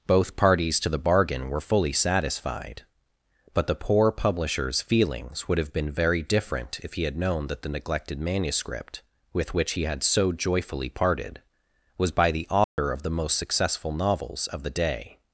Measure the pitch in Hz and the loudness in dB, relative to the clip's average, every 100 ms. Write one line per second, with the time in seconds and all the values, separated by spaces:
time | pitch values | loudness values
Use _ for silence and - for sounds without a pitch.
0 | - 92 92 - 98 87 82 - - 78 | 6 4 4 4 6 6 2 0 0 0
1 | 85 92 78 65 65 73 - 107 78 - | 4 4 4 -2 -4 -6 0 2 2 0
2 | 87 92 73 - - 58 - - - _ | 2 2 0 -4 -6 -8 -10 -16 -18 _
3 | _ _ _ _ _ - 85 82 - 104 | _ _ _ _ _ -2 0 -2 2 4
4 | 110 - 107 85 78 - 65 64 - 113 | 4 2 0 0 -2 -2 -2 -4 2 2
5 | 90 60 62 - - 85 73 82 76 71 | 2 0 -10 -10 -2 0 0 -4 -4 0
6 | 82 85 76 104 - 65 60 - - - | 2 0 0 0 0 -6 -6 -10 -8 -4
7 | 78 69 92 82 71 69 76 71 - 76 | -4 -2 -2 -2 -2 -6 -4 -6 -4 -4
8 | - 69 82 98 80 - - 58 - - | -4 -6 -2 -2 -2 -4 -4 -10 -10 -16
9 | _ _ _ 90 80 87 80 - 78 71 | _ _ _ -4 0 0 0 -2 -2 -2
10 | - - 95 85 92 90 - 69 65 - | 0 2 2 0 0 0 -2 -6 -6 0
11 | 92 80 - - _ _ _ _ _ - | 0 0 -4 -12 _ _ _ _ _ -2
12 | 92 82 85 80 - 98 104 - 71 67 | 0 4 2 2 0 2 2 0 -2 -2
13 | 80 82 78 - - - 90 - 80 78 | -2 -2 -2 -4 -2 0 0 -2 -6 -2
14 | 98 95 - - - 76 76 85 82 60 | 0 0 -4 -8 -8 -6 -4 0 0 -2
15 | - - _ | -10 -20 _